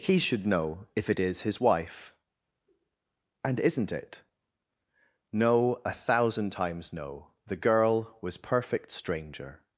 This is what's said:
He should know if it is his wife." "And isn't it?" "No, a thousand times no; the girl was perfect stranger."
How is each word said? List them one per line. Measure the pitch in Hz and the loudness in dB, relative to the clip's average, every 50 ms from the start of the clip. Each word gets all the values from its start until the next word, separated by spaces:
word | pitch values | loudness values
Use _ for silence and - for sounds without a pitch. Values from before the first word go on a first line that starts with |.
He | - - 190 | 4 4 4
should | 185 - - 127 104 92 | 4 4 2 0 0 2
know | 104 98 87 80 78 80 90 107 _ _ | 2 2 2 0 -2 -6 -10 -14 _ _
if | 107 101 - | -4 -2 0
it | 101 95 | 0 2
is | 92 92 90 - | 2 0 0 -2
his | - 110 101 - | -2 -4 -2 2
wife." | 123 117 92 82 85 - - - - - _ _ _ _ _ _ _ _ _ _ _ _ _ _ _ _ _ _ _ _ _ _ _ _ _ _ - | 4 4 4 4 0 -8 -14 -18 -20 -20 _ _ _ _ _ _ _ _ _ _ _ _ _ _ _ _ _ _ _ _ _ _ _ _ _ _ -4
"And | 135 131 - | -2 -2 2
isn't | - 165 - 139 104 82 | 0 0 0 0 -4 -4
it?" | 85 69 - - - - _ _ _ _ _ _ _ _ _ _ _ _ _ _ _ _ _ _ _ _ _ _ - | -4 -8 -8 -12 -20 -20 _ _ _ _ _ _ _ _ _ _ _ _ _ _ _ _ _ _ _ _ _ _ 0
"No, | 107 113 117 120 120 123 123 120 - - | 2 4 4 4 4 4 2 0 -2 -6
a | 95 | -8
thousand | 92 - - - 117 117 120 113 107 113 104 98 | -8 -4 0 2 2 4 4 2 2 0 -2 -4
times | - - 92 87 85 85 90 - - | -4 -4 -4 -4 -4 -6 -8 -8 -8
no; | 82 71 71 69 69 - _ _ _ _ | -8 -8 -10 -10 -14 -16 _ _ _ _
the | - 98 | -8 -8
girl | - - 117 110 110 110 113 113 113 113 - - _ | 0 2 4 4 6 4 4 2 0 -2 -6 -14 _
was | - 90 - | -8 -8 -8
perfect | - - - 127 123 120 - - - - - - | -8 -4 0 0 0 0 0 -4 -4 -4 -6 -8
stranger." | - - - 87 80 78 76 71 - 67 69 71 - _ _ _ | -8 -4 -4 -4 -4 -6 -10 -12 -14 -14 -14 -16 -20 _ _ _